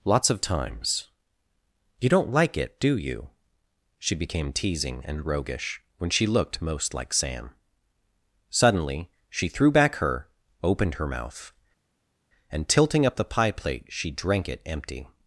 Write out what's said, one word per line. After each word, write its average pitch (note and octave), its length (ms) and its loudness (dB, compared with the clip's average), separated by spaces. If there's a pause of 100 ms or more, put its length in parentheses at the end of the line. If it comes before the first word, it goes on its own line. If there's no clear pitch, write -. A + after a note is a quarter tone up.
"Lots A2 280 4
of G#2+ 100 0
times. - 680 -4 (880)
You B2 100 2
don't E3 220 4
like D#3 260 2
it, - 220 -4
do C3+ 180 2
you?" B1+ 320 -6 (720)
She - 160 -2
became D#2 360 -4
teasing D2 540 -4
and D2+ 220 -6
roguish, C#2+ 560 -6 (160)
when F2 100 -4
she - 160 2
looked G#2+ 340 0
most D#2+ 360 -4
like B1 180 -6
Sam. A#1+ 380 -4 (1000)
Suddenly E2 600 2 (180)
she - 180 -2
threw C#3+ 240 4
back D3 240 4
her B1+ 320 -2 (360)
opened F2 320 2
her D#2 120 -4
mouth, A#1+ 460 -8 (1000)
and D#2 160 -4
tilting D3+ 360 6
up B2+ 120 2
the G#2+ 80 0
pie A2+ 260 2
plate - 380 -6
she - 200 -6
drank F2+ 400 0
it B1+ 160 -8
empty. D2+ 440 -8 (180)